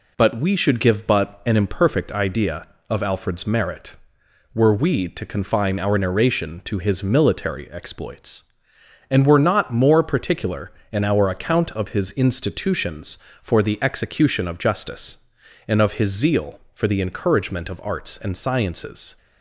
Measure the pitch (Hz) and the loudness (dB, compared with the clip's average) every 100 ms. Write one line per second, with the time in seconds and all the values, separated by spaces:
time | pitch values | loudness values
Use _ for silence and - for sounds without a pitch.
0 | _ - 110 117 165 196 - 117 120 104 | _ 2 2 2 -2 2 2 4 4 2
1 | - 104 101 - 120 110 98 - - 98 | 2 2 2 -4 0 2 2 2 2 2
2 | 85 101 98 113 98 80 - _ _ 107 | -4 -4 -2 0 -2 -4 -12 _ _ -4
3 | 98 95 - 85 - 113 87 78 - - | -2 -2 -4 -4 -2 -2 -2 -6 -14 -18
4 | - _ _ _ _ 110 110 104 165 131 | -20 _ _ _ _ 2 4 4 2 0
5 | 90 - 101 101 95 107 98 95 98 101 | -2 -8 -6 -6 -2 0 0 -2 0 0
6 | 92 92 127 - 78 85 - 98 98 95 | 0 2 2 0 -8 -10 -6 -4 -2 -2
7 | 98 131 143 90 82 69 69 85 - - | 2 4 4 2 -4 -8 -12 -12 -12 -10
8 | 62 64 - - _ _ _ _ _ _ | -12 -10 -14 -14 _ _ _ _ _ _
9 | _ 135 135 143 156 202 - 117 135 160 | _ 2 6 6 6 2 0 2 4 4
10 | 156 151 - 165 92 73 87 - _ 107 | 4 -2 -2 -2 -2 -6 -10 -18 _ -2
11 | 104 104 98 92 - 165 165 - 107 104 | 2 2 2 0 0 0 0 -4 -2 -2
12 | 95 - 131 123 - - 190 185 - 76 | -2 0 2 2 -4 -4 -2 -2 -4 -6
13 | - - - - - 110 104 107 131 - | -10 -10 -14 -20 0 2 2 -2 -4 -4
14 | - - 147 - 90 85 113 104 - - | -6 0 0 2 -6 -2 -2 -2 -6 -10
15 | - - _ _ - - - 107 107 - | -12 -14 _ _ -20 -20 -2 2 2 2
16 | 104 98 151 127 73 - - - 104 98 | -2 2 2 0 -2 -16 -20 -4 0 0
17 | 90 - 175 131 - 92 85 92 104 85 | -2 -2 0 0 0 -8 -8 -10 -8 -8
18 | - - - 90 135 127 98 - - - | -8 -8 -6 -2 -2 -2 -2 -4 -10 -8
19 | - - _ _ | -8 -8 _ _